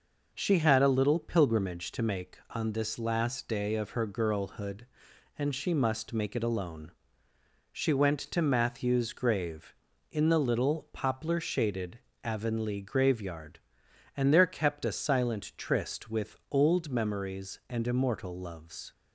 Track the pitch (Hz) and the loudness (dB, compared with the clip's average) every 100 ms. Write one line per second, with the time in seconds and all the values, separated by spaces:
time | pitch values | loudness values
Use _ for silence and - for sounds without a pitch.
0 | _ _ _ - - 185 156 131 139 131 | _ _ _ -8 2 4 6 6 6 4
1 | 135 165 - 170 135 113 95 87 - - | 4 2 2 4 6 4 0 -4 -8 -2
2 | 113 95 90 - _ 117 110 107 107 - | -2 -2 -6 -16 _ -4 -2 -2 -4 -4
3 | 113 113 117 123 - 107 104 110 104 123 | -2 0 0 -4 -4 -2 0 -2 -2 -4
4 | 110 101 110 104 98 - 101 101 - _ | -4 0 0 0 -2 -4 -6 -8 -14 _
5 | - - _ - 143 135 180 160 120 110 | -20 -20 _ -4 -4 -2 -2 2 2 0
6 | - 113 107 123 117 113 90 80 78 _ | -4 -2 -2 -2 -2 -2 -4 -8 -14 _
7 | _ _ _ _ _ _ _ - - 139 | _ _ _ _ _ _ _ -6 -2 4
8 | 143 147 - 175 156 127 120 - 123 123 | 4 2 -2 0 2 2 0 0 0 2
9 | 113 - 123 104 87 78 - _ _ _ | 0 0 0 2 -2 -8 -16 _ _ _
10 | _ 151 160 165 127 117 135 156 - - | _ 0 2 2 2 2 0 -2 -8 -4
11 | 135 127 156 170 - - 110 92 90 117 | -4 -4 -4 -4 -2 0 0 -2 -8 -12
12 | _ _ 120 110 110 113 110 101 101 135 | _ _ -6 -4 -2 -2 -2 -6 -4 2
13 | 135 117 95 82 78 - _ _ _ _ | 2 2 -4 -8 -12 -20 _ _ _ _
14 | - - 135 160 185 - 151 - 117 - | -14 0 4 6 4 2 -2 0 -4 -4
15 | - 131 123 107 - - - - 87 - | 0 2 2 -2 -6 -14 0 0 0 -10
16 | - 110 104 - _ 139 147 180 151 123 | -4 -4 -4 -10 _ 2 4 2 0 -2
17 | 107 101 98 95 95 - _ 120 117 123 | 0 -2 -4 -6 -10 -14 _ -4 0 0
18 | 131 107 92 90 90 82 80 - - _ | 0 -2 -6 -8 -8 -10 -14 -16 -16 _
19 | _ | _